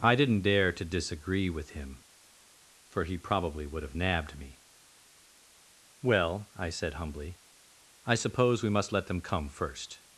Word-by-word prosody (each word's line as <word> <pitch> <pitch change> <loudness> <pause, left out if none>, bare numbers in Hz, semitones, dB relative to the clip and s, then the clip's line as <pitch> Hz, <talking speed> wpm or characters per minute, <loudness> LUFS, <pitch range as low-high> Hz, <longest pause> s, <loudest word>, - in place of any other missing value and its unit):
I 120 +1 +9
didn't 120 -7 +5
dare 100 -1 +5
to 85 - -7
disagree 90 +2 -2
with 75 -3 -7
him, 65 -3 -12 0.9
for - - -1
he 90 -2 -5
probably 85 -5 -2
would 80 +1 -7
have 75 +2 -9
nabbed 85 -5 0
me. 65 -2 -16 1.4
"Well," 100 +5 +3
I 90 -4 -4
said 85 -2 -4
humbly, 80 +1 -9 0.7
"I 120 - +6
suppose 120 +1 +3
we 110 - +2
must 105 0 +1
let 100 - +1
them 90 -1 -3
come 80 -5 -3
first." 75 - -7
90 Hz, 155 wpm, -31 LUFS, 75-100 Hz, 1.4 s, I